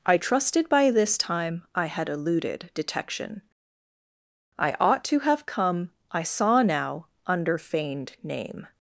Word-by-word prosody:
I 180 -1 +6
trusted 270 - +2
by 280 -3 +6
this 215 -2 +4
time 170 0 -2
I 175 -2 0
had 160 +1 -5
eluded 165 +3 -3
detection. 200 +6 -6 1.2
I - - 0
ought - - +4
to 295 -1 +2
have 295 0 +1
come, 180 -2 -1 0.2
I 170 -2 -2
saw 220 +8 +4
now, 155 - -1 0.2
under 170 -2 0
feigned 150 -4 -5
name. - - -8
175 Hz, 135 wpm, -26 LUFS, 165-235 Hz, 1.2 s, I